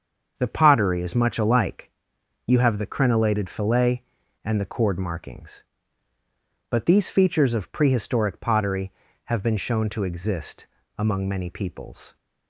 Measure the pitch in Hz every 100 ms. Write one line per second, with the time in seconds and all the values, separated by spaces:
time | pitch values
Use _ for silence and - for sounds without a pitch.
0 | _ _ _ _ 123 - 156 135 98 90
1 | 87 120 120 - 107 123 95 - - _
2 | _ _ _ _ - 120 123 101 101 -
3 | 131 113 110 104 95 - 107 120 123 123
4 | _ _ _ _ - 107 98 - 110 92
5 | 90 82 - 57 78 - _ _ _ _
6 | _ _ _ _ _ _ _ 117 - 196
7 | - - 185 - 135 113 - - 147 127
8 | - 120 107 - - 110 101 95 95 _
9 | _ _ - 117 110 110 - 113 107 -
10 | 95 85 95 87 - - - _ _ -
11 | 107 98 98 95 90 - 95 - 58 60
12 | - _ _ _